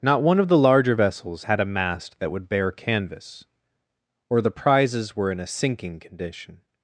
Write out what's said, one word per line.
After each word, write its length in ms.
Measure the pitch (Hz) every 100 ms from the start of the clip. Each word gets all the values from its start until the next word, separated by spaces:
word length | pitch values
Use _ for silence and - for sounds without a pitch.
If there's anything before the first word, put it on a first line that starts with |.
Not 220 | 131 143
one 160 | 151 190
of 80 | 185
the 100 | 170
larger 380 | 135 135 127
vessels 520 | 113 101 - 90 85
had 160 | - 104
a 60 |
mast 540 | 98 98 92 87 - _
that 120 | 87
would 180 | 95 92
bear 220 | 101 95
canvas, 760 | - - 110 92 69 - - _ _ _ _ _ _ _ _ _
or 140 | 120
the 80 | 110
prizes 680 | - 147 139 135 120 107 -
were 140 | 98
in 100 | 90
a 60 |
sinking 560 | 90 - 139 120 90 82
condition. 600 | - 87 87 - - 87 _ _